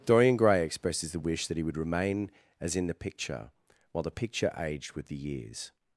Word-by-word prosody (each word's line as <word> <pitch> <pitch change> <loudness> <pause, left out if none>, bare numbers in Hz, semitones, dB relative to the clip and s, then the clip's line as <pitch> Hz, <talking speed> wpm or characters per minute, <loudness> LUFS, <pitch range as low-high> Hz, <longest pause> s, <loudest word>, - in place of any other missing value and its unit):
Dorian 120 +2 +9
Gray 105 -7 +7
expresses 80 0 -2
the 85 - -4
wish 80 0 -1
that 85 - -4
he 80 - 0
would 80 0 -3
remain 95 +5 0 0.3
as 85 +2 -2
in 90 -1 +1
the 85 - -2
picture, - - -7 0.4
while - - -2
the - - -4
picture - - -1
aged 75 -4 -5
with - - -9
the 75 - -8
years. 70 -2 -8
85 Hz, 200 wpm, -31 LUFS, 80-95 Hz, 0.4 s, Dorian